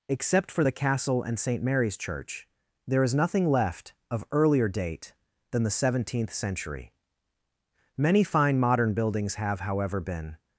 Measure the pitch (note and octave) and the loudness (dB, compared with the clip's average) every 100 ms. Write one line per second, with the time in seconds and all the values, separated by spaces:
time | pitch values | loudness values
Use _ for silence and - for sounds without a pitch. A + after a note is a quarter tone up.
0 | - C3+ - F#3 - - C#3 - C#3+ C3+ | -4 -4 2 0 0 0 0 2 -2 0
1 | - B2+ G#2 A2 - A#2+ A#2+ C3+ A#2 - | 0 0 0 -4 -2 -2 0 0 0 -2
2 | - D2 - - - _ _ _ - C3 | -8 -8 -10 -14 -16 _ _ _ -2 2
3 | C3 C#3 E3+ G3+ F3 C3+ G2+ - - _ | 2 2 2 2 2 2 2 -4 -16 _
4 | _ A2+ - D3 D#3 C#3+ G#2+ G2 F2 D#2 | _ -8 -2 2 4 4 2 -2 -4 -6
5 | - _ _ _ _ B2 A2 - C3+ B2 | -14 _ _ _ _ 0 0 0 0 0
6 | A2 A#2+ A2 - G2+ F#2 D#2+ C#2 A#1 _ | -2 -4 -4 -4 -6 -6 -8 -10 -12 _
7 | _ _ _ _ _ _ _ _ _ - | _ _ _ _ _ _ _ _ _ -2
8 | D3+ G3+ G3+ D#3+ C#3+ C3 B2 B2 A2+ G2+ | 4 4 4 4 4 4 4 4 2 2
9 | A2 G#2+ G2+ - G#2 G2 G2+ G2 G2 G2 | 0 0 -2 -2 -4 -2 -2 -2 -2 -4
10 | F2 E2+ D#2 D#2 _ | -4 -6 -8 -12 _